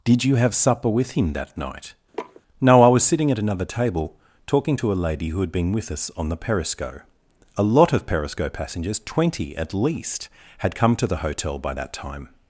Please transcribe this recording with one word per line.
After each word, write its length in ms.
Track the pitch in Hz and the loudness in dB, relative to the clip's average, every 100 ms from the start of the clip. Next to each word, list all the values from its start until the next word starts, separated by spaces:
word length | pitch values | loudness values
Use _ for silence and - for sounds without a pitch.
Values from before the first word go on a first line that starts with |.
"Did 200 | - 120 | 4 4
you 120 | 131 131 | 4 2
have 180 | 120 | 2
supper 340 | - 135 117 120 | 2 2 2 0
with 220 | 110 131 | 0 0
him 220 | - 87 | 0 0
that 220 | 71 - | -2 -8
night?" 380 | - 67 - - - _ - - - _ _ | -8 -8 -10 -18 -20 _ -14 -14 -20 _ _
"No 220 | 131 127 | 6 8
I 60 | 123 | 8
was 160 | 127 | 6
sitting 280 | - 156 151 | 2 2 2
at 60 | 113 | 0
another 260 | 104 92 | -2 -2
table, 540 | 90 - 120 85 78 _ _ _ - | -4 -2 -2 -2 -4 _ _ _ 0
talking 300 | 143 143 135 | 0 2 -2
to 160 | 113 | 0
a 60 | 95 | 0
lady 300 | 85 76 80 | -2 -2 -4
who 140 | 87 | -4
had 100 | 90 | -2
been 200 | 90 87 | -2 -2
with 200 | 110 - | -2 -4
us 180 | 78 - - | -8 -8 -4
on 120 | 78 | -4
the 80 | 80 | -4
Perisco. 640 | - 104 78 - 65 67 - _ _ _ _ - | -2 -2 -4 -6 -10 -12 -20 _ _ _ _ -2
A 80 | |
lot 300 | 104 127 170 | 2 6 6
of 140 | 120 - | 4 0
Perisco 420 | 80 73 - 76 | -2 -2 -4 -6
passengers 480 | - 71 87 85 110 | -4 -8 -6 -6 -6
twenty, 580 | - - 170 - 73 - | -4 0 0 -2 -8 -6
at 200 | 80 98 | -4 0
least 540 | 131 165 - - - - - - | 0 -2 -8 -10 -12 -20 -20 -6
had 160 | 95 | -4
come 220 | - 117 117 | 2 2 4
to 100 | 117 | 0
the 120 | 82 | -2
hotel 420 | 78 73 78 69 | -4 -4 -6 -6
by 160 | 69 | -6
that 180 | 67 65 | -6 -10
time." 380 | - 69 71 65 _ | -10 -12 -12 -14 _